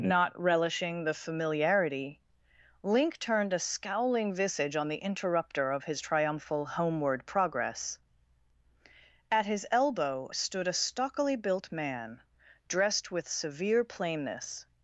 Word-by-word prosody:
Not 180 -1 +4
relishing 170 0 +2
the 155 0 +1
familiarity, 155 -2 +1 0.6
Link 255 - +3
turned 210 -4 +1
a 180 - +2
scowling 215 +4 0
visage 175 -6 0
on 150 -1 0
the 150 - -2
interrupter 170 -8 -1
of 140 0 -2
his 150 -4 -4
triumphal 150 -1 0
homeward 145 -5 -1
progress. 185 -8 -1 1.3
At 220 -1 +5
his 210 -1 -2
elbow 185 - +1
stood 185 -2 -1
a - - -1
stockily 270 +7 +1
built 195 -5 -2
man, 130 -8 -6 0.5
dressed 195 +3 +2
with 170 -2 -3
severe 190 +10 +1
plainness. 165 - -5
170 Hz, 115 wpm, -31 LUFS, 150-200 Hz, 1.3 s, At